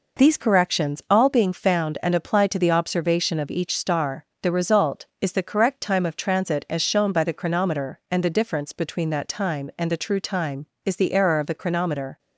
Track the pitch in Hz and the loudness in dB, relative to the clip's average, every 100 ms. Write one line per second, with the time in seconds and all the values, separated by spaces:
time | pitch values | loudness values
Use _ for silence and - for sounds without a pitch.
0 | _ - 277 - 226 190 180 - 147 147 | _ 4 4 4 2 4 4 0 -2 -2
1 | _ 208 269 269 190 180 190 175 160 151 | _ 4 4 4 2 0 0 0 -2 -2
2 | 175 175 - 208 202 180 175 165 165 175 | 0 -2 2 2 2 2 2 2 0 -2
3 | 160 170 - 160 143 175 175 - - 170 | 0 0 0 -2 -2 -4 -4 -4 -2 0
4 | 147 135 _ _ 185 180 180 214 156 - | -2 -4 _ _ -2 0 2 2 2 -2
5 | - _ 185 - 180 208 233 _ - 190 | -16 _ -4 -4 -2 2 0 _ -2 0
6 | 175 - - 190 190 147 - 165 - 208 | 0 -4 -2 -2 0 -4 -2 -4 0 0
7 | 208 170 165 156 170 175 185 151 135 - | 2 0 -2 -2 -2 0 0 -2 -4 -10
8 | _ 180 175 190 226 151 147 - 160 - | _ -2 0 0 0 -4 -6 -6 -6 -2
9 | 160 147 - - 196 147 139 - 170 165 | -2 -2 -6 -4 -4 -4 -6 -6 -4 -4
10 | - 196 - 185 156 139 147 _ - - | -2 -4 -2 -4 -4 -6 -12 _ -8 0
11 | 190 196 190 156 143 156 180 175 175 143 | 0 2 2 2 -2 -4 -2 -2 -2 -4
12 | 135 139 _ | -6 -12 _